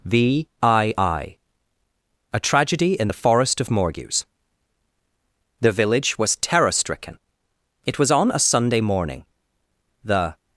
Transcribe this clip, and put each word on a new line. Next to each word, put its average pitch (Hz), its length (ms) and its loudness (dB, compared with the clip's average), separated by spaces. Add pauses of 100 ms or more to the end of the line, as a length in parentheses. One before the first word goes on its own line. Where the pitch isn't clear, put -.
V 120 440 2 (160)
I 110 340 2
I 85 380 -2 (960)
A 117 60 -2
TRAGEDY 156 640 0
IN 107 80 0
THE - 120 -4
FOREST 123 400 2
OF 123 120 -4
MORGUES 82 540 -2 (1300)
The 117 120 4
village 113 480 -2
was 110 160 0
terror 160 340 0
stricken. - 480 -8 (680)
It - 140 -4
was 143 140 2
on 170 180 4
a 196 80 -2
Sunday 120 420 2
morning. 92 440 -2 (800)
The 92 340 -2 (180)